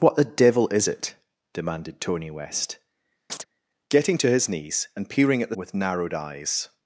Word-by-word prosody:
"What 165 - +6
the 145 -1 +5
devil 120 -4 +5
is 105 0 +3
it?" - - -4 0.4
demanded 80 -1 -7
Tony 80 -3 -4
West, 75 -1 -4 1.1
getting 150 +5 +4
to 135 - +3
his 125 0 +4
knees 75 -1 -2
and 100 - -7
peering 140 -2 +3
at 115 - -2
the - - -4
with 90 - -10
narrowed 90 -3 -2
eyes. 75 -1 -3
95 Hz, 165 wpm, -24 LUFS, 80-125 Hz, 1.1 s, What